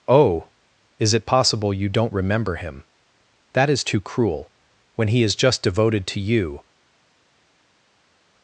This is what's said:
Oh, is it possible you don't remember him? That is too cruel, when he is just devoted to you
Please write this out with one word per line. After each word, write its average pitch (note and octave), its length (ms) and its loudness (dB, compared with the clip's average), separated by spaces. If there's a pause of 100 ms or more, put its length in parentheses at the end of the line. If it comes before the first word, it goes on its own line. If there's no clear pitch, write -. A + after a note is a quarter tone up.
Oh, A#2+ 400 4 (500)
is A2 160 0
it A2+ 140 -2
possible A#2+ 440 0
you G2 160 -2
don't A2 240 -2
remember G2+ 440 -2
him? C#2+ 300 -12 (680)
That C3+ 160 2
is C#3+ 140 0
too A2 180 -2
cruel, F2 500 -4 (440)
when A2 140 0
he A#2+ 120 2
is G#2+ 140 2
just - 260 2
devoted G#2+ 460 0
to - 120 -6
you G2 440 -2 (1800)